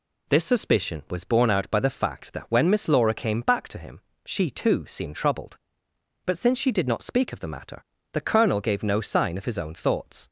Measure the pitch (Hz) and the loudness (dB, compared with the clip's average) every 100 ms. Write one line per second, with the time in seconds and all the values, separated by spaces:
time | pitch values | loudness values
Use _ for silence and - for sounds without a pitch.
0 | _ _ _ 147 - 247 - 107 - 80 | _ _ _ 0 2 0 2 0 0 -8
1 | - 90 - 117 120 98 - 107 131 - | -6 -8 0 2 4 2 0 0 0 -2
2 | 85 67 - - - 117 165 208 - 139 | -4 -4 -12 -12 0 2 4 2 2 2
3 | 113 110 117 107 120 247 - - 80 67 | 2 0 -2 -2 0 -2 -2 -12 -12 -16
4 | _ _ - - 165 - 233 127 76 - | _ _ -8 -2 -2 0 0 0 -2 -6
5 | 78 - 147 127 - - _ _ _ _ | -6 -2 -2 -2 -10 -18 _ _ _ _
6 | _ _ - 180 240 254 269 208 127 117 | _ _ -4 0 2 2 0 0 0 0
7 | - 247 262 - 80 69 - - _ _ | 0 0 -2 -4 -8 -8 -10 -16 _ _
8 | _ 151 - 220 220 104 110 101 104 104 | _ -6 0 4 4 2 0 0 0 0
9 | - 180 107 87 123 104 80 82 139 90 | 0 0 0 -2 -4 -4 -4 -4 -2 -2
10 | - - - | -4 -10 -10